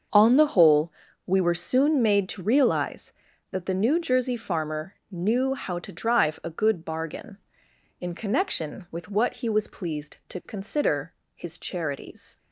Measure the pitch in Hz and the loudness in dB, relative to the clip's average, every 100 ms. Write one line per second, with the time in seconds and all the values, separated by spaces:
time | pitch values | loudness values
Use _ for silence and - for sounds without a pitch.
0 | _ 208 226 262 302 202 165 151 165 _ | _ 4 6 6 4 6 6 6 2 _
1 | - _ - 190 170 170 - 254 294 302 | -20 _ -2 2 2 0 0 2 2 2
2 | 220 202 190 - 175 277 247 156 139 - | 2 2 0 -4 0 2 4 2 -2 -6
3 | - _ _ _ _ 185 180 185 226 330 | -12 _ _ _ _ -6 -2 0 2 0
4 | 330 254 247 240 - 165 151 156 185 _ | 2 0 0 -4 -2 -2 0 -4 -6 _
5 | _ 175 185 240 269 262 - 175 - 165 | _ -2 0 2 0 -2 -4 -6 -6 -4
6 | 226 233 156 - 151 - 220 180 165 160 | 0 2 2 -2 -8 0 0 0 -4 -4
7 | 160 - - 196 _ _ _ _ _ _ | -4 -6 -12 -16 _ _ _ _ _ _
8 | 175 170 202 254 392 - 151 - 170 170 | -8 -4 -2 0 0 -4 -6 -8 -8 -10
9 | 185 202 247 - 233 214 208 - 175 151 | -4 0 0 -2 0 0 0 -4 -4 -4
10 | 147 - _ 180 - 196 196 294 208 147 | -6 -12 _ -10 -8 -6 -2 0 0 0
11 | 160 _ _ _ 170 - - 180 156 139 | -4 _ _ _ -8 -6 -6 -4 -4 -4
12 | - - - - _ | -10 -10 -10 -12 _